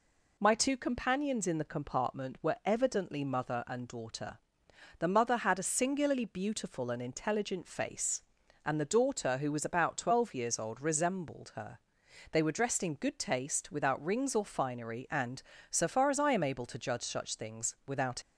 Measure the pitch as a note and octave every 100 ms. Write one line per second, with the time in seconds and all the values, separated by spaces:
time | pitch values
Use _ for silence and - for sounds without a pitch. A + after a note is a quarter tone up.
0 | _ _ _ _ G#3 A3 - C4 - A#3+
1 | B3+ C4+ C#4+ B3 F#3+ D#3+ D3+ D#3 C#3+ C3+
2 | B2 C3+ C3 - D#3+ - - A3+ C4 G#3+
3 | F#3 D3 C#3+ B2+ B2+ A#2+ - B2+ A#2+ A#2+
4 | A2 - A2 - _ _ _ - - -
5 | E3+ G#3 A#3+ A#3+ G#3 F#3 F3+ - B3+ C#4+
6 | C#4+ C4+ A3+ F#3 G3+ A3 - - B2 A#2+
7 | B2 - - G#3+ G#3 F#3 - - - -
8 | - - _ _ _ _ D3+ D3+ D3 A3
9 | C4 - C3+ B2+ D3 D3+ - F3+ D#3 -
10 | - A#3+ A#3+ C3 A#2 A#2 A2 A#2 D3+ D#3
11 | E3+ F#3+ D3+ - - - G#2+ A#2 _ _
12 | _ - - D#3 D#3 D3+ A#3+ - F3+ C#3+
13 | C4 - - B2+ C#3 - - D3 C#3+ C3
14 | D3 A3+ C4+ A3+ G3+ - C3+ B2 A2+ A#2
15 | - D3+ A#2+ C3 - - - - E3+ C4
16 | C#4 C#4 D4 A#3 C#3+ B2+ A#2+ A#2+ - A#2+
17 | - B2 - - A2 A2 A2 - - C#3
18 | B2+ A#2+ -